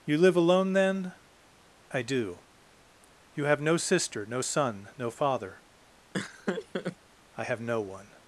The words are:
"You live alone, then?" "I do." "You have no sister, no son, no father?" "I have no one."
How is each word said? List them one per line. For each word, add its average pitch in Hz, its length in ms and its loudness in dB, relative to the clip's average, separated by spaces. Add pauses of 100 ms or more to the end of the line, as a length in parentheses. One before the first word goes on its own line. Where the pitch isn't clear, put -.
"You 151 140 0
live 180 180 6
alone, 185 380 4
then?" 190 400 0 (760)
"I 131 100 -2
do." 117 400 -4 (920)
"You 151 80 -4
have 147 180 4
no 160 160 2
sister, 156 480 -2
no 120 160 -4
son, 117 580 -2
no 120 140 -4
father?" 123 540 -2 (1700)
"I 113 60 -6
have 113 180 -4
no 117 220 -2
one." 98 340 -12 (120)